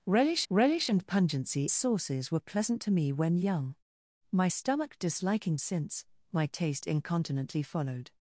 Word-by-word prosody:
Relish 265 - +4
relish 260 - +4
and 190 -3 +2
pungency 145 -7 +1
sauces 155 - 0
were 160 - +1
pleasant 215 +7 -2
to 210 - -3
me 160 -8 +3
when 160 +4 +2
young; 170 -8 -1 0.6
my 185 -1 +4
stomach 270 - -1
disliking 185 +1 -1
since, 150 +2 -3 0.3
my 160 -4 +1
taste 155 -1 -3
incontinently 155 -1 -1
followed. 135 -4 -5
170 Hz, 135 wpm, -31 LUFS, 145-205 Hz, 0.6 s, Relish